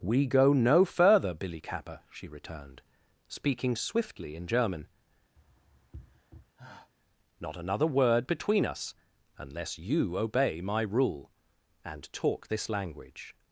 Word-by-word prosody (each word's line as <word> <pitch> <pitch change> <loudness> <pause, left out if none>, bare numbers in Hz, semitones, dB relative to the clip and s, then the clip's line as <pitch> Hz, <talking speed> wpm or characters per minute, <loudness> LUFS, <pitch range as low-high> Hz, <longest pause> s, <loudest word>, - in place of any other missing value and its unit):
"We 120 +9 +2
go 135 +1 +5
no 140 +6 +6
further, 185 - +5
Billy 85 -1 -8
Capper," - - -9
she - - -13
returned, 75 -2 -14 0.5
speaking 130 -3 -2
swiftly 215 - -4
in 85 +2 -10
German; 110 -10 -1 2.5
"not 80 - -8
another 95 - -1
word 130 -5 +3
between 200 +7 +1
us - - -6 0.4
unless 80 +4 -8
you 95 - -1
obey 110 -5 0
my 105 +4 -2
rule, 110 - -1 0.5
and - - -11
talk - - -2
this 110 +1 -4
language. 95 -7 -8
110 Hz, 115 wpm, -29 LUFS, 85-135 Hz, 2.5 s, no